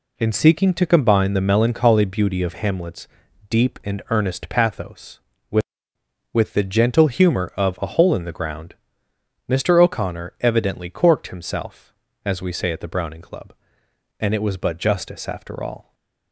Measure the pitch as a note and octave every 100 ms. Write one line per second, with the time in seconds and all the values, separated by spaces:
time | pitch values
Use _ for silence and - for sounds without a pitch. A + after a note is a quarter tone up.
0 | _ _ A2 - D#3 D#3+ F#3+ F3 F3 E3
1 | A2 G2+ F#2+ G2 G2 G2+ A#2 A#2 B2 A2
2 | G2+ G2+ G2+ F#2 F2 - G#2+ F#2+ E2+ -
3 | - _ _ _ - A2+ B2 - G#2 G2
4 | - A2 G2 - - - A2+ - - -
5 | - - _ _ _ G#2+ - _ _ _
6 | _ _ _ A#2 A2 - G2 G2 A#2+ D#3+
7 | D#3 - F3+ A2 F2 - F#2+ F2+ F#2 -
8 | F#3 A2+ E2+ F2 D#2+ D2+ E2 - _ _
9 | _ _ _ _ - C3 - F3 F3 -
10 | F#2+ F2 F2 _ A#2+ A2+ G2 F2+ F2+ -
11 | F3 D#3 - F2+ - F2 - - _ _
12 | _ _ G2+ F#2+ F#2 F2 F2+ E2 E2 F2+
13 | D#2+ D#2+ - - - _ _ _ _ _
14 | _ _ G#2 G#2 G#2+ F#2+ F#2 D#2+ A2 G2
15 | - - - - - - A1+ - _ _
16 | _ _ _